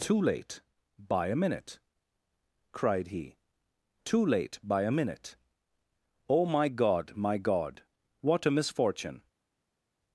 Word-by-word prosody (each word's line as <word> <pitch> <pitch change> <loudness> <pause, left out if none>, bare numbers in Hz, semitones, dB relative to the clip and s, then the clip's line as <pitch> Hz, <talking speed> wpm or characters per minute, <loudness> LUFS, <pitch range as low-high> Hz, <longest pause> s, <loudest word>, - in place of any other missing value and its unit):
"Too 210 +2 +3
late 175 - -1 0.4
by 100 0 -1
a - - -1
minute!" - - -2 0.9
cried 90 -2 0
he, 85 -9 -9 0.7
"too 225 -1 +3
late - - 0
by 100 -1 +1
a 105 - 0
minute! - - -2 0.9
Oh, 175 +2 +5
my 150 -3 +2
God, 115 -6 +1
my 105 0 +1
God! 100 - -1 0.4
what 165 +3 +2
a - - +6
misfortune!" 140 - 0
115 Hz, 120 wpm, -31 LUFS, 100-155 Hz, 0.9 s, a